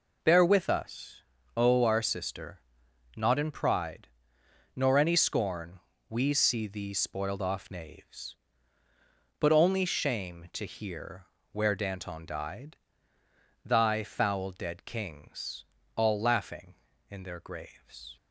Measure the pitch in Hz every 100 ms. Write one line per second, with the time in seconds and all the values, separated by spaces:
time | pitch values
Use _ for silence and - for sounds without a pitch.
0 | _ _ - 175 175 196 - 90 - -
1 | - - _ _ _ - 123 127 120 110
2 | - 90 - - 82 - _ _ _ _
3 | _ - 110 131 151 - 139 98 82 80
4 | - _ _ _ _ _ _ - 131 135
5 | 156 170 - 131 98 87 85 92 _ _
6 | _ 113 139 143 - 117 104 104 101 98
7 | - 98 98 98 95 95 - 90 78 76
8 | _ - - - _ _ _ _ _ _
9 | _ _ _ _ 151 156 180 190 180 -
10 | 147 117 92 85 85 - 101 - 101 82
11 | 82 90 - _ _ 104 107 98 98 92
12 | - 80 82 76 76 98 147 - _ _
13 | _ _ _ _ _ _ 110 117 113 107
14 | 107 - 107 101 95 92 90 87 - 117
15 | 95 73 - - - - - _ _ -
16 | 110 107 117 117 - 82 87 - _ _
17 | _ 98 92 87 - 85 82 - _ -
18 | - - _